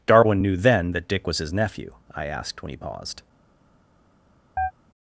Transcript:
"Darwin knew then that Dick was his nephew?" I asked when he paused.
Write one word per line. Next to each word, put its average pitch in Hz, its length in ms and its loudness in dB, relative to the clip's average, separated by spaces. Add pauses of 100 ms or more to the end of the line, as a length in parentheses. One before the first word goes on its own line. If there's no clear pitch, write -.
"Darwin 110 360 6
knew 95 140 0
then 90 380 2
that 85 140 -6
Dick 95 200 -4
was 85 140 -4
his 76 120 -6
nephew?" 98 440 -6 (160)
I 76 160 -8
asked - 340 -10
when 80 80 -14
he 67 80 -14
paused. 65 460 -14 (1800)